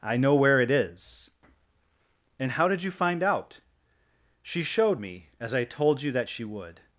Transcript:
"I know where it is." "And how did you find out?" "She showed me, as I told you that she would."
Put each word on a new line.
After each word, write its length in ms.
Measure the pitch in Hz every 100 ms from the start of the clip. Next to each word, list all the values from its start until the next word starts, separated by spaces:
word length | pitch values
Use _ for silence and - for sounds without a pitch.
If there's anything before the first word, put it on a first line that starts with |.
"I 140 | 107 123
know 160 | 135
where 260 | 143 139 135
it 120 | 120
is." 580 | 139 92 87 - - - _ _ _ _ _ _ _ _ _ _ _
"And 140 | 131
how 140 | 123 175
did 140 | 190
you 80 | 190
find 320 | 185 175 175
out?" 380 | 185 147 - - _ _ _ _ _ _ _ _
"She 220 | - 170
showed 360 | 156 - 220 147
me, 300 | 101 90 - _
as 120 | 117
I 120 | 131 120
told 360 | - 151 143
you 80 | 143
that 160 | 127 110
she 160 | - 110
would." 340 | 104 85 85 _